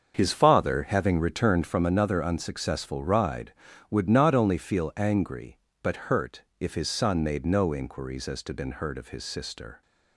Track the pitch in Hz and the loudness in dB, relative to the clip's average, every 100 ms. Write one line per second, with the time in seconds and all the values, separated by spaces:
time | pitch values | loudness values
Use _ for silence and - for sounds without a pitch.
0 | _ - 92 - 151 127 73 67 73 98 | _ 0 0 6 6 6 4 -2 0 0
1 | 95 85 82 - 117 87 - 92 87 95 | 2 2 0 2 2 4 2 0 2 2
2 | 104 90 78 85 - - - 76 - 71 | 2 0 -2 -4 -6 -6 -4 -4 -6 -6
3 | 76 107 92 62 57 _ - - _ 107 | 0 2 2 -4 -12 _ -20 -20 _ -2
4 | 92 120 156 135 104 87 - 95 78 - | 4 6 6 4 2 0 0 -2 -2 -2
5 | 104 101 87 64 - - _ _ - - | 0 0 0 -6 -12 -20 _ _ -6 -6
6 | - 120 64 - _ _ 87 - 73 - | -4 -4 -4 -12 _ _ -6 -4 -4 -2
7 | 113 87 76 73 78 101 90 71 64 - | 0 0 0 -2 0 2 2 -2 -6 -10
8 | 65 65 - 65 - 71 67 65 78 64 | -10 -8 -8 -8 -8 -8 -8 -6 -8 -8
9 | 62 60 - - - - 57 - _ _ | -12 -12 -10 -10 -10 -14 -16 -18 _ _
10 | _ | _